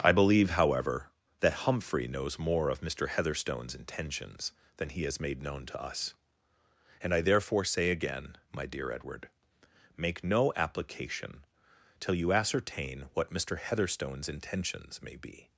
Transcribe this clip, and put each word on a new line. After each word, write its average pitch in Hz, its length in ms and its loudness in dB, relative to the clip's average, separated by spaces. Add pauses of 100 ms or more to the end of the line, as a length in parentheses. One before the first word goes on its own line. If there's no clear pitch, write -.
I 87 80 10
believe, 98 400 8
however, 69 600 2 (300)
that 82 200 4
Humphrey 92 460 0
knows 67 320 -4
more 78 320 2
of 67 100 -4
Mister 76 240 -2
Heatherstone's 67 720 -2
intentions - 760 -8 (260)
than 73 120 -4
he 73 140 -4
has 71 160 -4
made 69 240 -4
known 69 240 -6
to - 120 -8
us; - 380 -8 (880)
and 87 120 0
I 85 80 4
therefore 98 440 4
say 90 260 2
again, 71 460 -4 (160)
my 69 120 -6
dear 65 280 -6
Edward, 67 360 -10 (680)
make 85 260 -2
no 113 320 4
application - 920 -6 (540)
till 95 160 0
you 87 160 2
ascertain 73 800 0
what 82 200 -2
Mister 87 240 -2
Heatherstone's 73 720 -2
intentions - 760 -6
may - 140 -12
be." - 300 -16 (100)